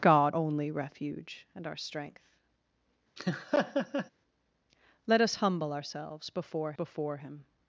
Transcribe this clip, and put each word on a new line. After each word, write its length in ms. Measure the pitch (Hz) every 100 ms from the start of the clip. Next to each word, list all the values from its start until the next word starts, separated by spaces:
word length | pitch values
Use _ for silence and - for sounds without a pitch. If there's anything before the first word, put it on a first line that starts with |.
God 340 | 180 151 147
only 380 | 165 156 151 147
refuge 720 | 151 139 - 147 - 165 - -
and 120 | 190 160
our 100 | 151
strength. 460 | - 156 147 - _ _ _ _ _ _ _ _ _ - 185 151 - 294 - 285 202 277 - _ _ _ _ _ _ _ _ _ -
Let 120 | 226
us 160 | 226 -
humble 380 | 202 180 151
ourselves 560 | 143 147 147 151 156 -
before 440 | 180 165 165 156
before 460 | 147 170 - 147 143
Him. 260 | 139 147 139 _